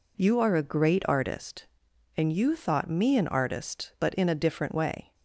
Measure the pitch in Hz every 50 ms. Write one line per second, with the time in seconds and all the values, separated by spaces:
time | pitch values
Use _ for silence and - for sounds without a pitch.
0 | _ _ _ - 185 196 233 240 226 220 185 160 143 143 - 151 156 160 175 190
1 | - - 143 135 131 90 - - - - - - - _ _ _ _ _ _ _
2 | _ _ _ - 160 156 156 185 233 285 320 311 - - 156 143 - - 160 170
3 | 208 262 277 240 175 - - 131 127 123 - - 147 - - - - - _ _
4 | - - - - 185 175 165 147 165 156 - - 151 - - 156 160 - - 50
5 | - _ _ _